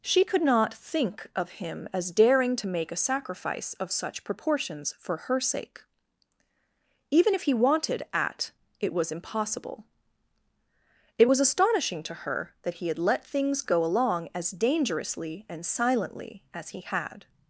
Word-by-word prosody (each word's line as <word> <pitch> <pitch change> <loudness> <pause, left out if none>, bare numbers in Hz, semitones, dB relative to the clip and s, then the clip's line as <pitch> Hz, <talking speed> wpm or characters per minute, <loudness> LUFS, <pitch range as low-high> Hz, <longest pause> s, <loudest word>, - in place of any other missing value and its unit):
She 370 - +5
could 385 -3 0
not 240 -8 +4
think 245 - -4
of 180 -1 -3
him 175 -5 -8
as 180 -1 -2
daring 250 +6 +6
to 215 - -3
make 170 -4 -3
a - - -6
sacrifice 265 +9 -2
of - - -7
such - - -3
proportions 175 - -2
for 175 -3 -5
her 255 +9 -1
sake 255 - -2 1.3
even 355 +7 +6
if 385 - 0
he 280 - +2
wanted 280 +7 +2
at. - - -1 0.3
It 200 - -1
was 165 -2 -1
impossible. 215 +6 -5 1.3
It 230 - +9
was 270 +1 +5
astonishing 280 - +3
to 165 - -7
her - - -5
that 175 0 -4
he 170 0 -5
had 160 - -2
let 175 +5 +1
things 280 0 -1
go 170 -10 +2
along 175 -1 +1
as 175 0 -2
dangerously 205 - -1
and 170 0 -10
silently 230 -1 -1
as - - -9
he - - -11
had. - - -5
220 Hz, 155 wpm, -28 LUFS, 175-275 Hz, 1.3 s, It